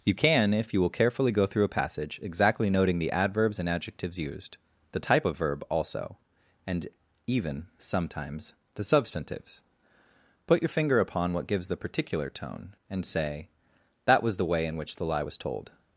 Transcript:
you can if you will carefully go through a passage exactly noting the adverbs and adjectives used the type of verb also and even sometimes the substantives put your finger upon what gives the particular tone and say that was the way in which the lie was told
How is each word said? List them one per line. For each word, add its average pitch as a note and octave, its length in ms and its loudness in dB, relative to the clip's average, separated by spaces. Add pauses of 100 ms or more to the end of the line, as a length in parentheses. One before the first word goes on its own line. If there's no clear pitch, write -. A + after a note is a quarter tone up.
you G2 120 2
can B2+ 380 4
if G#2+ 200 0
you G2 80 4
will F2 80 4
carefully A#2+ 420 2
go G2+ 140 4
through G#2 200 2
a - 140 -2
passage D2+ 440 -4
exactly G2+ 460 2
noting F#2+ 280 4
the E2 140 0
adverbs G2+ 480 0
and F2 100 0
adjectives F2 480 -4
used - 400 -8 (360)
the - 60 -2
type C3+ 280 2
of D#2+ 120 0
verb D2 320 -2
also D#2+ 480 -4 (480)
and F2+ 220 -4 (400)
even E2+ 380 -2 (120)
sometimes D#2 760 -4 (220)
the G#2 80 -6
substantives - 760 -2 (840)
put - 140 4
your A2 80 -2
finger C#3+ 300 2
upon F2 340 0
what E2 140 -4
gives F#2 200 -2
the F2+ 80 -2
particular D#2+ 540 -4
tone F2+ 460 -12 (140)
and F#2+ 160 -4
say D2+ 440 -2 (560)
that B2+ 180 6
was G#2 140 0
the F#2 100 0
way E2 180 2
in D#2+ 120 -4
which D2+ 180 -8
the F2 100 -4
lie D2+ 180 0
was D2+ 140 -6
told - 360 -6 (240)